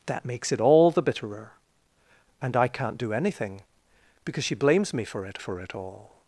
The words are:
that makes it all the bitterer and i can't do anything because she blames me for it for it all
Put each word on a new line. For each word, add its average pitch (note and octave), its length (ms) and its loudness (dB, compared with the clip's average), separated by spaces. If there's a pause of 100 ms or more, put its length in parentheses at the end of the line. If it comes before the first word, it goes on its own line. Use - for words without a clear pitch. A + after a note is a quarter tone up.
that - 180 -6
makes A#2+ 280 -6
it A2+ 80 -2
all D#3 320 8
the D#3+ 100 2
bitterer A2 500 -6 (880)
and C3 140 -2
i B2 120 4
can't B2 300 -6
do A#2 140 -4
anything G#2+ 480 -4 (640)
because C#3+ 200 -6
she - 100 -4
blames D3 400 2
me A#2 100 -2
for G2 220 -8
it G2+ 140 -12
for F2+ 240 -8
it F#2 140 -12
all G2 420 -14 (120)